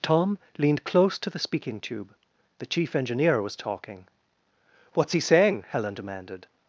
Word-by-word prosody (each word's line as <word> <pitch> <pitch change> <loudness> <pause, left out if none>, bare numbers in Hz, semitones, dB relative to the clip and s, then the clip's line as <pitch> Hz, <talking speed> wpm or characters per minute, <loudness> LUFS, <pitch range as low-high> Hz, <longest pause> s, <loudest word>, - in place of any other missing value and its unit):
Tom 175 +5 +2 0.2
leaned 145 -1 +2
close 185 +2 +4
to - - -4
the - - -9
speaking 130 -9 -4
tube. 105 -3 -10 0.5
The - - -9
chief 170 -2 -2
engineer 135 +1 +2
was 100 0 -6
talking. 100 -2 -9 0.9
"What's - - +1
he 170 - +3
saying?" 190 +6 +5
Helen 105 -3 -3
demanded. 95 -2 -11
130 Hz, 155 wpm, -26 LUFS, 100-165 Hz, 0.9 s, saying